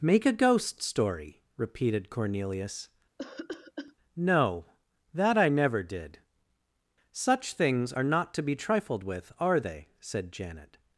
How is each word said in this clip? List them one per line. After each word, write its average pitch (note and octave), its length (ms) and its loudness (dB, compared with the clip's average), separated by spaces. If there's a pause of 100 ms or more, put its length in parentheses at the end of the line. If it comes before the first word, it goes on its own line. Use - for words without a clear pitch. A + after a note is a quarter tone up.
Make F#3+ 220 4
a C4+ 80 4
ghost B3 480 2
story!" E2+ 600 -2 (140)
repeated A2 520 -2
Cornelius. G2 800 -4 (1300)
"No; D3 480 2 (480)
that G#3 240 2
I G3 100 6
never C#3+ 360 2
did." E2+ 360 -10 (960)
"Such - 400 0
things B2+ 400 0
are C3 140 -2
not D#3+ 300 0
to D#3+ 80 -2
be C#3+ 140 -2
trifled C#3 480 -2
with, F#2 340 -8
are F3 220 2
they?" D#2+ 280 -10 (120)
said F#2 320 -8
Janet. E2 460 -12 (180)